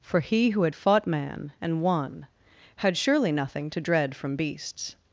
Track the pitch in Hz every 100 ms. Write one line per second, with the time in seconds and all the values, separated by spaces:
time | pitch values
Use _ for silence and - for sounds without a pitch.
0 | - 175 - 220 240 208 165 156 196 208
1 | 185 156 139 - 143 - 170 160 175 170
2 | 135 - 143 _ _ - - - 196 170
3 | - 294 214 147 135 147 151 175 160 165
4 | 143 135 139 139 156 143 - - - -
5 | _